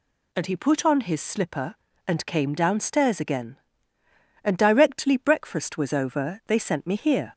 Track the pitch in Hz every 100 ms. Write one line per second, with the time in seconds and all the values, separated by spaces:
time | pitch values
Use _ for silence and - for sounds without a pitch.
0 | _ _ _ - 175 180 269 311 320 285
1 | 190 151 - - 180 151 135 - _ _
2 | - 160 - 165 139 147 170 208 - 302
3 | 269 202 151 135 117 131 _ _ _ _
4 | _ _ _ _ 208 180 214 214 302 -
5 | 277 262 - 302 - 139 - - 139 143
6 | 131 143 139 196 - 220 - 156 170 208
7 | 311 240 110